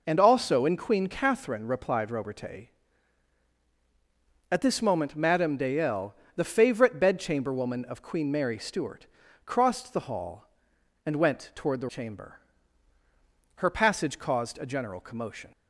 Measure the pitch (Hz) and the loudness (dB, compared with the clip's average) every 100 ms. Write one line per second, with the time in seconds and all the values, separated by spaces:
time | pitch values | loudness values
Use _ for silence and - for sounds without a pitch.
0 | - 160 208 247 - 135 143 180 - 208 | 0 6 6 6 4 2 4 0 0 0
1 | 190 - 269 240 - 107 113 127 - 120 | 0 0 0 0 -4 -6 -4 -4 0 -2
2 | 107 117 104 101 - - 120 _ _ _ | 0 -4 -6 -10 -12 -14 -18 _ _ _
3 | _ _ _ _ _ _ _ _ _ _ | _ _ _ _ _ _ _ _ _ _
4 | _ _ _ _ _ 180 269 - 220 175 | _ _ _ _ _ 0 2 2 2 2
5 | 143 151 160 175 165 135 131 143 156 101 | 0 0 2 4 2 0 -2 0 0 -2
6 | 101 - _ - 170 - 240 220 247 147 | -6 -12 _ -4 -2 6 6 6 4 6
7 | 185 180 - 143 131 131 123 123 123 127 | 2 2 -2 -2 -2 -2 -2 -4 -8 -12
8 | - 175 147 151 131 110 - 190 117 - | -6 -4 -2 0 -2 -4 -6 -6 -6 -10
9 | - _ - _ - - 254 - - 180 | -20 _ -20 _ -4 2 2 2 -6 -6
10 | - 107 87 82 _ _ _ _ _ _ | -4 -6 -6 -12 _ _ _ _ _ _
11 | - 151 160 123 - - 151 131 123 - | -6 2 2 0 -12 -6 -4 -2 -6 -8
12 | 113 101 101 - _ _ _ _ _ _ | -10 -12 -16 -20 _ _ _ _ _ _
13 | _ _ _ _ _ - 180 - 220 - | _ _ _ _ _ -2 -2 2 2 2
14 | 151 - - 127 117 - 131 139 113 90 | -4 -4 -2 -2 -2 -8 -6 -6 -6 -10
15 | - 117 113 - - _ | -10 -8 -8 -10 -20 _